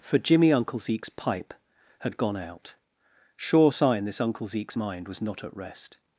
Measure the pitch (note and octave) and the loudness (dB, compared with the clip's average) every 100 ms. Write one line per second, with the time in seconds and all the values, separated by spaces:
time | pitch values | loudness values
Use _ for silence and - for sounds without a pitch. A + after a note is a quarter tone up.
0 | - C#3 - E3 E3 C3+ A2+ A#2+ - A2 | 0 0 4 6 6 4 0 -6 -4 -4
1 | - - - F#2+ - - _ _ _ _ | -6 -6 -4 -4 -6 -20 _ _ _ _
2 | A#2+ - A2 G2+ E2+ E2+ - _ _ _ | -8 -2 -4 -4 -10 -14 -20 _ _ _
3 | _ _ _ _ - D#3+ D#3 - C#3 A2 | _ _ _ _ 2 6 6 6 2 2
4 | G2+ - A#2 A2 G#2+ G#2+ G#2 A#2 G#2 F2+ | -2 -2 -4 -2 -6 -6 -4 -4 -4 -6
5 | F2+ F#2 G#2+ F#2+ G#2 G2 F#2 - - - | -10 -6 -6 -6 -12 -12 -12 -12 -18 -20
6 | _ | _